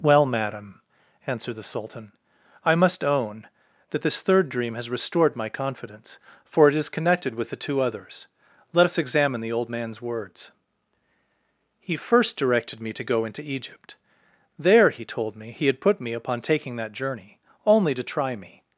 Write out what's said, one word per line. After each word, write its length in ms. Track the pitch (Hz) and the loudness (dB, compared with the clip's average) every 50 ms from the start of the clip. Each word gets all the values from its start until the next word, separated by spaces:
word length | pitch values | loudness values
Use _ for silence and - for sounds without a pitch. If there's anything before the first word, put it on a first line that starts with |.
"Well 240 | 117 147 143 147 147 | 6 6 6 6 6
madam," 560 | 131 123 110 107 104 104 104 104 101 92 _ _ _ _ _ _ _ _ _ _ | 2 0 -2 -2 -4 -6 -10 -14 -16 -20 _ _ _ _ _ _ _ _ _ _
answered 300 | - 127 113 - - 113 | -8 -8 -6 -6 -10 -10
the 60 | 110 104 | -10 -12
sultan, 500 | - - 120 107 - - 120 110 101 _ _ _ _ _ _ _ _ _ _ _ | -10 -8 -10 -10 -10 -14 -16 -18 -18 _ _ _ _ _ _ _ _ _ _ _
"I 80 | 165 160 | 2 4
must 300 | 170 185 175 - - 151 | 4 4 2 2 0 0
own, 440 | 143 143 139 117 107 104 110 107 - _ _ _ _ _ _ _ _ | 0 0 0 0 -4 -8 -14 -18 -20 _ _ _ _ _ _ _ _
that 100 | - 151 | -8 -4
this 220 | - 160 - - - | -2 -2 -4 -2 2
third 260 | - 190 190 180 135 | 4 4 4 2 0
dream 240 | 120 123 120 117 113 | -2 -4 -4 -4 -4
has 160 | 117 120 117 | -8 -6 -6
restored 460 | 123 117 - - - 170 165 147 - | -6 -6 -6 -4 2 2 2 2 2
my 120 | 120 110 | -2 -8
confidence, 720 | 107 - - 135 135 131 - - 110 107 107 _ - - - _ - - _ _ | -6 -6 -6 -6 -6 -6 -8 -14 -16 -16 -18 _ -20 -20 -20 _ -20 -20 _ _
for 240 | _ - 165 151 | _ 6 6 6
it 80 | 147 143 | 8 6
is 140 | 156 147 - | 4 -2 -2
connected 460 | - 165 160 170 180 175 - 135 113 | -6 -2 2 2 2 2 0 -6 -4
with 160 | 113 113 - | -4 -6 -6
the 100 | - 117 | -6 -8
two 200 | - - 143 135 | -6 -4 0 0
others; 440 | 131 123 107 101 95 - - - - _ _ _ _ _ _ _ _ _ - | 0 0 -2 -6 -14 -14 -18 -20 -20 _ _ _ _ _ _ _ _ _ 4
let 140 | 170 180 | 4 4
us 120 | 170 - | 4 2
examine 440 | 175 147 127 139 151 143 139 127 113 | -2 -4 0 2 2 2 2 0 -4
the 100 | 113 113 | -4 -4
old 180 | 117 117 120 113 | -2 -4 -4 -4
man's 320 | 117 117 117 113 110 107 | -6 -6 -6 -8 -8 -8
words. 520 | 120 120 117 113 104 92 _ - - - _ _ _ _ _ _ _ _ _ _ _ _ _ _ _ _ _ _ _ _ _ _ _ _ _ _ | -8 -6 -6 -6 -8 -10 _ -18 -20 -20 _ _ _ _ _ _ _ _ _ _ _ _ _ _ _ _ _ _ _ _ _ _ _ _ _ _
He 160 | _ - 170 | _ -6 -6
first 400 | 147 - - 233 247 226 - - | -6 0 2 4 4 4 2 -2
directed 440 | - 143 127 123 117 - - - 110 | -2 0 2 2 2 0 -4 -12 -10
me 120 | 113 110 104 | -10 -10 -8
to 100 | - 117 | -8 -4
go 220 | 104 120 113 113 | -2 -2 -2 -2
into 180 | 110 107 - 151 | -4 -8 -10 -10
Egypt; 540 | 151 135 131 - - - _ _ - - _ _ _ _ _ _ _ _ _ _ _ _ | -8 -8 -10 -10 -12 -18 _ _ -20 -20 _ _ _ _ _ _ _ _ _ _ _ _
there 320 | - 139 180 208 233 208 156 | 0 4 6 8 8 8 6
he 140 | 113 - 113 | 4 -2 -14
told 320 | - - 127 110 110 104 | -10 -6 -6 -6 -6 -6
me, 160 | 110 107 117 | -12 -16 -16
he 160 | 120 - 156 | -8 0 0
had 140 | 135 131 131 | 0 0 2
put 180 | - 147 - - | 2 0 0 2
me 140 | 127 117 117 | -4 -6 -6
upon 300 | 117 - - 123 120 - | -6 -4 -4 -4 -4 0
taking 340 | - 156 151 - 131 120 | 0 0 0 0 -8 -8
that 160 | 117 113 110 107 | -8 -8 -10 -8
journey, 460 | - 135 135 131 107 - - _ _ _ _ _ _ _ | -8 -6 -6 -6 -8 -14 -20 _ _ _ _ _ _ _
only 260 | 214 214 220 190 156 131 | 4 4 6 4 2 0
to 100 | 123 123 | -2 -4
try 340 | - - 151 135 131 123 | -6 -4 -4 -4 -4 -6
me. 260 | 104 90 - - _ _ _ _ | -8 -12 -18 -20 _ _ _ _